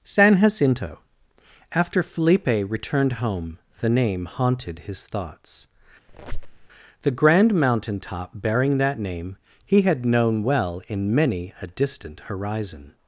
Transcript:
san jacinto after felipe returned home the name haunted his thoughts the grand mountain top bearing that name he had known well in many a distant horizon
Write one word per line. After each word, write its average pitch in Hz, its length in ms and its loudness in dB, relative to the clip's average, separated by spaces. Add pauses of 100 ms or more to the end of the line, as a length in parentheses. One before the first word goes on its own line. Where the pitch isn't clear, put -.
san 202 360 6
jacinto 151 600 2 (720)
after 170 300 0
felipe 165 440 2
returned 117 640 0
home 95 460 -4 (200)
the 117 100 0
name 110 380 0
haunted 123 560 -4
his - 260 -10
thoughts - 600 -10 (1400)
the 147 80 2
grand 165 440 4
mountain 117 440 0
top 90 360 -8
bearing 120 420 0
that 139 220 -2
name 92 380 -8 (280)
he 196 180 4
had 151 220 0
known 117 380 2
well 101 440 -2
in 101 280 -2
many 98 460 -2
a 95 60 -8
distant 95 540 -6
horizon 98 720 -8 (140)